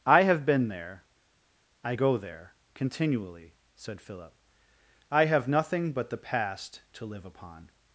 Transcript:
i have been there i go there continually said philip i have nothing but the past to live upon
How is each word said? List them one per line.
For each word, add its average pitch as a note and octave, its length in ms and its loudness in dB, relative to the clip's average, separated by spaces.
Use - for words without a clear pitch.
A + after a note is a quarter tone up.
i D#3 180 8
have E3 240 2
been C3+ 220 4
there F#2 360 -10
i A#2+ 100 -2
go B2+ 240 2
there F2 380 -12
continually G#2 840 -4
said G2 260 -14
philip F2+ 320 -16
i D#3 160 4
have D3 200 2
nothing D#3+ 460 0
but B2 160 -4
the A#2+ 80 -6
past - 640 -6
to A#2+ 100 -12
live G2+ 220 -12
upon E2+ 440 -20